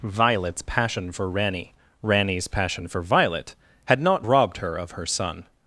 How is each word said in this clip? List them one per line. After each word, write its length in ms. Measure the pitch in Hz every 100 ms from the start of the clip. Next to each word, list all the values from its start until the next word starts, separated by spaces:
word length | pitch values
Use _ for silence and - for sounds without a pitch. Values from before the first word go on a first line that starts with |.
Violet's 600 | 110 101 117 110 90 -
passion 480 | - - 117 - 87
for 180 | - 92
Ranny, 460 | 95 104 90 - _ _ _
Ranny's 460 | 107 101 98 92 -
passion 400 | - 92 - 85
for 140 | 92
Violet, 540 | 85 147 131 82 - - _ _
had 160 | - 131
not 260 | 175 190
robbed 340 | 110 135 107 -
her 180 | 92 82
of 160 | 87
her 140 | - 82
son. 420 | - 90 82 - _